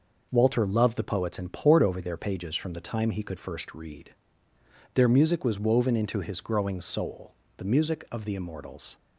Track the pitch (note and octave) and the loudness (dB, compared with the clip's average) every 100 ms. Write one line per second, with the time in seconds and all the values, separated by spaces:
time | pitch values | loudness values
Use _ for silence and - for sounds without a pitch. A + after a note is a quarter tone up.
0 | _ _ _ A#2+ C3 B2 G2+ G#2 A#2+ A#2 | _ _ _ 4 4 4 0 4 2 2
1 | - G#2 F2+ - F2+ - D3 D#3+ G#2+ F#2 | -2 -2 -2 -4 -8 0 4 6 4 0
2 | F2 E2+ G#2 F#2 E2+ - F#2+ F2 - A2 | -6 -6 -4 -4 -6 -8 -6 -8 -6 -2
3 | A2+ G2+ G#2 F#2 - E2 - D#2 D#2+ D2 | -2 -2 -6 -8 -8 -8 -10 -12 -12 -14
4 | - _ _ _ _ _ _ - _ - | -18 _ _ _ _ _ _ -20 _ 4
5 | B2 B2+ D#3 E3 B2 G2 G#2+ A#2 B2+ A#2 | 6 6 4 2 0 0 2 2 2 0
6 | G#2+ G#2+ F#2 F#2 - A2 G2 F#2+ - - | 0 -4 -4 -6 -2 -2 0 -4 -4 -2
7 | E2+ - - _ _ - F#2+ C3 D#3+ D#3+ | -4 -8 -20 _ _ -8 0 2 2 -4
8 | - A#2 G#2 F#2+ F2+ D#2 C#2+ C2+ - - | -6 -8 -6 -6 -6 -10 -12 -14 -16 -18
9 | _ | _